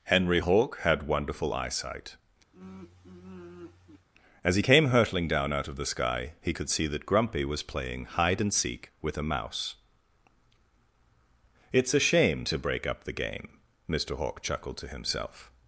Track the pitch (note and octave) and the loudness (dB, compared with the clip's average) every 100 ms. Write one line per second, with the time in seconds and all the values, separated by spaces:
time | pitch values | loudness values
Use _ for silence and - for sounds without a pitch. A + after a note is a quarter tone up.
0 | - F#2 F2+ F2 E2 G2 C#3 - E2+ D2+ | 4 4 6 2 6 4 4 0 2 2
1 | C#2+ D2 D2 D2 D#2 B1 B1+ - B1 - | 2 -2 -2 -4 -2 -2 -4 -6 -8 -10
2 | - - _ _ _ F3+ F#3 F#3+ F3 - | -14 -20 _ _ _ -20 -18 -18 -18 -20
3 | F3+ F3+ F#3 F#3 F3 F3 E3+ - - - | -20 -20 -16 -16 -16 -16 -18 -20 -20 -20
4 | _ _ _ _ F2 F#2 G#2 C#3+ D3 B2 | _ _ _ _ 0 2 6 6 8 4
5 | G#2+ F#2 E2 D#2 C#2 C#2+ C#2+ C#2 C#2 - | 4 2 0 0 0 -2 -4 -6 -6 -2
6 | B1 A#1+ B1 - - D#2 D2 - D#2 D2 | -2 -2 -6 -6 -4 -4 -4 -2 -2 -2
7 | - G2+ A2+ D2+ C#2 D2 - D2 B1+ B1+ | 2 2 2 -2 -2 -4 -6 -6 -6 -8
8 | C2+ - E2+ F#2+ G#2 - - A#1+ - _ | -4 0 2 2 0 0 -2 -6 -14 _
9 | D2+ D2+ D2+ C#2 A1 - - - _ _ | -4 -2 -2 -2 -4 -8 -8 -10 _ _
10 | _ _ _ _ _ _ _ _ _ _ | _ _ _ _ _ _ _ _ _ _
11 | _ _ _ _ _ _ _ B2+ B2+ C#3+ | _ _ _ _ _ _ _ 2 4 2
12 | - E3+ A#2 C2+ A#1+ D2 C#2 B1+ C2+ B1 | 4 4 4 2 -2 -2 -2 -2 -2 -6
13 | - - A1+ G1+ - _ _ _ - D#2 | -6 -6 -6 -6 -14 _ _ _ -4 -2
14 | - C2 C2 - - - C2+ B1 - A#1+ | -2 -4 -4 -4 -6 -4 -4 -10 -10 -8
15 | - - - - - _ | -4 -4 -6 -12 -20 _